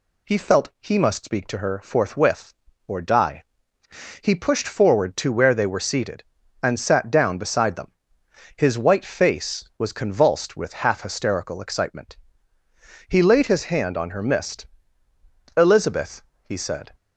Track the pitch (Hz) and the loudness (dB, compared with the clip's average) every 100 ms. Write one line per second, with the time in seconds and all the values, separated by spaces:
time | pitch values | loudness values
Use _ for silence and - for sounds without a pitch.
0 | _ _ _ 208 - 165 - _ - 208 | _ _ _ -6 2 2 2 _ -2 2
1 | 131 - - 107 - 101 98 98 - 123 | 2 0 -6 -8 -6 -6 -6 -6 -2 -2
2 | 104 - 147 - - _ _ _ - 95 | 0 2 0 0 -12 _ _ _ -10 -10
3 | 85 117 85 71 _ _ _ _ _ - | 0 2 2 -4 _ _ _ _ _ -20
4 | - - - 180 - 285 - - 196 113 | -20 -6 -2 0 0 -2 -4 2 4 4
5 | 92 - 143 113 131 113 101 92 - 139 | 0 -4 -4 2 2 4 -2 -2 -4 -4
6 | 110 78 _ _ _ _ 127 120 - 151 | -6 -12 _ _ _ _ -2 -2 2 2
7 | 120 156 113 90 90 - 110 87 - _ | 2 0 0 -2 -4 -2 -2 -4 -14 _
8 | _ _ _ _ - - 147 117 127 196 | _ _ _ _ -20 -2 0 2 2 2
9 | - - 180 78 - - - _ 110 - | -2 0 0 0 -8 -12 -16 _ -8 -4
10 | 107 98 151 76 - - 85 - - 107 | -8 2 2 2 -10 -10 -12 -2 -2 -2
11 | 95 - 110 95 - 90 98 - 92 - | -8 -6 -2 -2 -6 -12 -8 -6 -6 -8
12 | - - _ _ _ _ _ _ - - | -20 -20 _ _ _ _ _ _ -20 -20
13 | _ 185 180 254 269 180 - 170 92 90 | _ 2 4 4 4 0 0 -4 -2 -4
14 | 85 98 110 135 - - - - _ _ | -6 -6 -2 -2 -4 -14 -20 -20 _ _
15 | _ _ _ _ _ - 175 214 160 82 | _ _ _ _ _ 2 4 4 2 -6
16 | 73 - _ _ _ 95 - 73 - _ | -8 -14 _ _ _ -10 -8 -10 -10 _
17 | _ | _